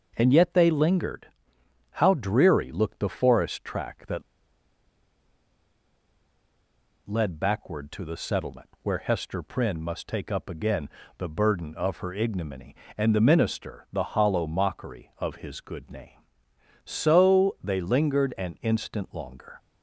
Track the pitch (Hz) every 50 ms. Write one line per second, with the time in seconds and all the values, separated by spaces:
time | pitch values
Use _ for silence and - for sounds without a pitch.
0 | _ _ - - 120 127 127 156 180 - _ 185 170 170 160 143 147 165 190 180
1 | - 76 62 - - - _ _ _ _ _ _ _ _ _ _ _ _ _ -
2 | 151 185 190 139 98 95 98 123 160 190 156 95 67 64 71 90 107 - _ _
3 | 104 98 - - - 127 120 101 85 80 - - _ - - 101 71 60 - _
4 | - - 92 82 - _ _ _ _ _ _ _ _ _ _ _ _ _ _ _
5 | _ _ _ _ _ _ _ _ _ _ _ _ _ _ _ _ _ _ _ _
6 | _ _ _ _ _ _ _ _ _ _ _ _ _ _ _ _ _ _ _ _
7 | _ 101 101 113 110 101 85 76 95 98 107 - _ - 85 73 71 73 - -
8 | 92 76 82 - - - 107 95 80 73 62 62 - _ _ _ _ 104 95 87
9 | - - 117 - - _ - 92 82 _ - 127 123 107 90 80 82 85 82 -
10 | - - - 104 95 - 107 95 - - 87 80 104 110 104 85 76 - - -
11 | - - _ - 92 82 78 90 107 107 104 87 85 76 - - 87 98 95 -
12 | - 90 92 101 117 120 104 92 82 76 69 65 62 - - - - - - -
13 | 107 113 107 107 110 135 165 170 117 92 - - - 67 60 - - _ - 95
14 | 90 - - 107 107 104 95 87 82 78 80 90 98 98 - - - 69 64 60
15 | 62 _ _ _ 92 82 - - - 73 67 - _ - 85 73 69 - 69 69
16 | 62 - _ _ _ _ _ _ _ _ _ _ _ _ _ _ _ - - -
17 | - 156 156 180 185 190 190 190 190 196 - _ - 98 98 95 87 87 117 139
18 | 156 151 135 139 139 127 - - 95 87 82 _ - 113 113 110 - - - 107
19 | 92 _ - 85 71 65 65 65 - - - - _ _ _ _